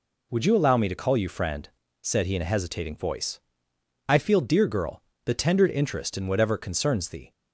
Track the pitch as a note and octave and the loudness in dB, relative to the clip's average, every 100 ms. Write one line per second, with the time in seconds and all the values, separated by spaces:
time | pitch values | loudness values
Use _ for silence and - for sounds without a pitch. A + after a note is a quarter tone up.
0 | _ _ _ A#2 C#3 A3 D3 B2 G#2 F2+ | _ _ _ -2 2 4 4 4 2 0
1 | - C3 F#2 - E2+ D2 - _ _ _ | 0 0 0 -2 -4 -4 -10 _ _ _
2 | - A2+ F#2 F#2+ E2+ G#2+ F2 - D#2 D2 | -2 -2 0 -2 0 -2 -2 -6 -8 -6
3 | F2 C2+ - - _ _ _ _ _ _ | -6 -4 -8 -10 _ _ _ _ _ _
4 | - C#3+ - G3+ A#2+ E3+ A3 G2+ D#2+ - | 0 0 4 0 2 2 2 0 -4 -8
5 | _ _ - A#2+ D#3 F#3+ G3 C#3 C#3+ D#2+ | _ _ -4 -2 0 4 4 2 -2 -4
6 | - - F#2+ G2 A2 G#2+ - E2+ D3 A2+ | -6 -6 -2 2 2 0 -4 -2 0 0
7 | - D2 B1 _ _ | -4 -12 -16 _ _